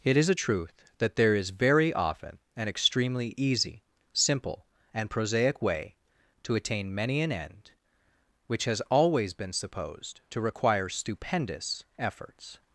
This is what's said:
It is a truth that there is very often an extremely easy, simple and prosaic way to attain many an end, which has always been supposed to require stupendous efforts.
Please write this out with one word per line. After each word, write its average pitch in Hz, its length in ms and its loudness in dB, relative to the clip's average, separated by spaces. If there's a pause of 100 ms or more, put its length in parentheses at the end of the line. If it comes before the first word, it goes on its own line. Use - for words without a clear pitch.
It 131 140 4
is 156 120 4
a 190 60 4
truth 92 400 -2 (240)
that 113 180 0
there 110 180 6
is 95 160 0
very 143 420 4
often 80 460 -2 (180)
an 110 120 -4
extremely 123 680 0
easy, 131 460 0 (320)
simple - 520 0 (280)
and 110 160 -4
prosaic 113 520 2
way 87 320 -2 (500)
to 117 120 0
attain 101 380 -4
many 127 280 -2
an 160 100 -2
end, 90 380 -10 (760)
which 113 200 -4
has 110 160 -2
always 131 520 2
been 95 180 -8
supposed - 680 -8 (100)
to 120 100 -4
require 107 480 2
stupendous - 960 -6 (140)
efforts. - 600 -8 (160)